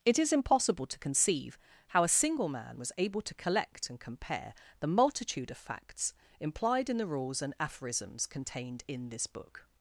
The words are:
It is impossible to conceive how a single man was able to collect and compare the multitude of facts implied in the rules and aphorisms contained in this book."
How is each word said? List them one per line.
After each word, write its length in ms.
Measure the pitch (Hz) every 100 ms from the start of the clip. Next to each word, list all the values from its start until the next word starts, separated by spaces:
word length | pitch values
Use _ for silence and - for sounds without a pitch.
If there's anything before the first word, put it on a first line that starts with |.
It 140 | - 240
is 160 | 311
impossible 540 | 294 - 262 - 180 131
to 100 | -
conceive 640 | 143 139 - 151 123 - - - _
how 140 | 180
a 120 | 170
single 340 | - 302 311 175
man 320 | 131 117 117
was 140 | 123 -
able 240 | 202 202
to 140 | -
collect 540 | - 185 202 - - -
and 100 | 123
compare 560 | - 120 - 110 - - - -
the 80 | 147
multitude 640 | 190 277 - - - 123
of 60 | 120
facts 560 | - - - - - - _ -
implied 500 | 151 - 226 254 262
in 100 | 233
the 80 | 202
rules 360 | 143 131 131
and 100 | 143 -
aphorisms 680 | 151 - 127 117 98 117
contained 600 | - 143 131 131 123 123 -
in 220 | 131 123
this 180 | 117 -
book." 400 | - 78 - - _